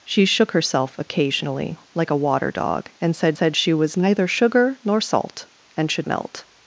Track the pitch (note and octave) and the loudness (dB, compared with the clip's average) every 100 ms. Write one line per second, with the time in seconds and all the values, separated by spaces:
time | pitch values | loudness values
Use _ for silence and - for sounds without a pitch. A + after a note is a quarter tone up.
0 | - - G3 - A3 E3+ - C3+ C3 - | 0 2 2 4 2 2 0 0 -2 -6
1 | - - C#3 C3+ C#3+ C3+ D3+ D#3+ _ E3+ | -6 -2 0 -2 -4 -4 -6 -8 _ -4
2 | E3 C#3+ C#3+ C3+ - - - E2+ - _ | 0 0 2 0 0 -2 -2 -4 -6 _
3 | E3+ E3 E3+ D3+ E3 D3+ - D#3 D#3 F3+ | -2 2 0 2 0 0 0 2 0 2
4 | F#3+ G#3 F3+ - A#3 B3 B3 C4+ G#3 G#3+ | 2 2 0 2 2 4 2 0 -2 -2
5 | - A2+ - - - _ _ - D#3 - | 0 -2 -2 -12 -20 _ _ -4 -2 -2
6 | D3+ - - - - _ | -4 -4 -6 -14 -20 _